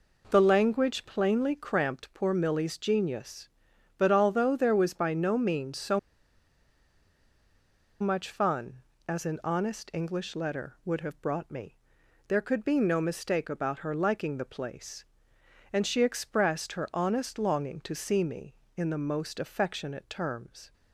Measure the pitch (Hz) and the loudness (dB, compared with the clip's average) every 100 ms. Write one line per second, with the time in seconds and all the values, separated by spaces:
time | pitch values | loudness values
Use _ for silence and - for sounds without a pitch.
0 | _ _ - 202 196 196 220 233 262 - | _ _ 4 6 8 6 4 2 0 -2
1 | - - 196 226 262 294 - 190 139 131 | -8 0 2 2 0 -4 -2 0 2 -2
2 | - - 190 185 165 156 160 - - 214 | -14 -4 0 2 2 0 -2 -4 0 0
3 | 180 120 - - - _ _ _ _ _ | 0 -4 -8 -18 -20 _ _ _ _ _
4 | 190 202 208 208 247 269 240 208 180 - | 4 6 4 4 2 2 4 4 2 2
5 | 170 160 180 233 226 156 135 135 - 202 | 0 2 2 2 2 0 -2 -8 0 -2
6 | _ _ _ _ _ _ _ _ _ _ | _ _ _ _ _ _ _ _ _ _
7 | _ _ _ _ _ _ _ _ _ _ | _ _ _ _ _ _ _ _ _ _
8 | 202 190 - - 196 139 120 127 _ _ | -2 -2 -4 0 0 0 -6 -16 _ _
9 | - 170 170 156 165 170 214 214 - 160 | -6 -4 -2 -4 0 0 0 -4 -8 -6
10 | 165 180 180 160 160 139 - - 180 165 | -4 -4 -6 -6 -4 -4 -8 -10 -4 -2
11 | 160 - 151 151 - 143 104 _ _ _ | -4 -4 -4 -4 -4 -10 -10 _ _ _
12 | _ _ _ 202 202 247 277 294 196 165 | _ _ _ 0 2 -2 2 2 4 2
13 | 160 165 - 175 151 147 135 139 160 151 | 0 -2 -2 -2 0 -4 -4 -2 -4 0
14 | 190 214 160 139 131 - 123 135 - - | 0 0 -2 -4 -6 -6 -8 -10 -16 -18
15 | - _ _ _ _ - - 202 208 247 | -20 _ _ _ _ -20 -4 -2 0 2
16 | 240 - - 220 185 160 - - 156 - | 2 0 -4 2 2 0 -6 -6 -4 0
17 | 180 240 254 - 208 147 143 151 - 160 | 0 0 -2 -2 0 0 -2 -8 -8 -8
18 | - 202 165 123 143 _ _ - 165 156 | 0 0 0 -4 -12 _ _ -4 -2 -2
19 | 147 147 156 - 143 - 185 - 143 139 | -2 -2 -4 -8 -8 -2 -2 -2 -8 -10
20 | - - 165 120 120 - - _ _ | -12 -6 -4 -4 -10 -20 -20 _ _